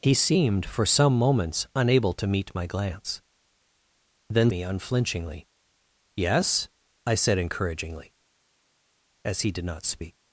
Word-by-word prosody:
He 135 Hz, -, +4 dB
seemed, 130 Hz, -, +3 dB
for 110 Hz, -, -2 dB
some 140 Hz, +5 st, +6 dB
moments, 120 Hz, -, +1 dB
unable 125 Hz, -7 st, +3 dB
to 100 Hz, +3 st, -5 dB
meet 100 Hz, 0 st, -3 dB
my 90 Hz, -1 st, -4 dB
glance. 95 Hz, +2 st, -6 dB, 1.1 s
Then 115 Hz, +1 st, +4 dB
me 90 Hz, -4 st, -5 dB
unflinchingly. 95 Hz, -3 st, -4 dB, 0.7 s
"Yes?" -, -, +3 dB, 0.4 s
I -, -, +1 dB
said 100 Hz, -, +4 dB
encouragingly, 85 Hz, -3 st, -6 dB, 1.1 s
as 100 Hz, -3 st, -2 dB
he 110 Hz, -, -1 dB
did 90 Hz, -1 st, -8 dB
not 85 Hz, -3 st, -8 dB
speak. -, -, -2 dB
100 Hz, 130 wpm, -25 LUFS, 90-120 Hz, 1.1 s, some